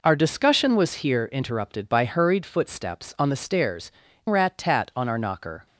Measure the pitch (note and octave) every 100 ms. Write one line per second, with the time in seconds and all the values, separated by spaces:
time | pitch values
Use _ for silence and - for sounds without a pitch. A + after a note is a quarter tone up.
0 | E3 D3 D#3+ - C#4 C#4+ C4+ A3+ E3+ -
1 | C#3+ B2 A2+ C3+ B2+ A2+ G2+ G#2+ - A#2+
2 | A#2+ E3+ E3+ G3 - E3+ - - F#2 F2
3 | - - C#3+ C#3 - F#3 B2 E2+ - _
4 | _ _ - G3+ F#3 - E3+ C3+ G2 -
5 | B2 A2+ G#2+ F#2 E2+ E2 _